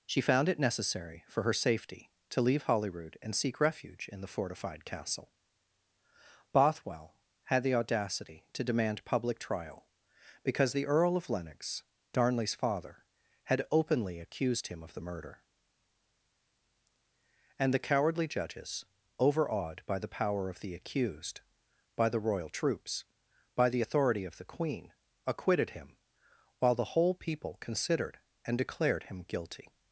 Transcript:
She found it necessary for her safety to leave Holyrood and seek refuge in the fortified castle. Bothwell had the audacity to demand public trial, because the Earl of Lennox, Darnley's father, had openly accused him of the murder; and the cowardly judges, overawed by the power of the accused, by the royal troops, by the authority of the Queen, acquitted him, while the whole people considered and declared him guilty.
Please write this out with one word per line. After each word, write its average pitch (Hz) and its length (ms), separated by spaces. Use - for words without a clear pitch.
She - 160
found 139 280
it 185 100
necessary 92 680
for - 160
her 113 100
safety - 580
to - 120
leave 131 220
Holyrood 92 580
and 110 140
seek - 240
refuge - 520
in 98 100
the 95 60
fortified 90 580
castle. - 460
Bothwell 92 640
had 127 200
the 131 120
audacity 104 760
to 135 100
demand 113 420
public 120 340
trial, 85 480
because 131 300
the 139 120
Earl 170 320
of 170 120
Lennox, 85 540
Darnley's 120 420
father, 98 500
had 135 260
openly 127 480
accused 123 480
him 82 160
of 80 100
the - 80
murder; 85 440
and 135 140
the 131 60
cowardly 160 480
judges, - 580
overawed 123 680
by 98 140
the 104 80
power 101 420
of 92 120
the 95 120
accused, 87 680
by 113 140
the 113 100
royal 101 300
troops, - 560
by 123 140
the 120 120
authority 120 440
of 87 140
the - 80
Queen, 104 480
acquitted 143 460
him, - 260
while 123 160
the 113 180
whole 175 200
people 156 420
considered 117 640
and 120 120
declared 120 460
him 92 180
guilty. - 480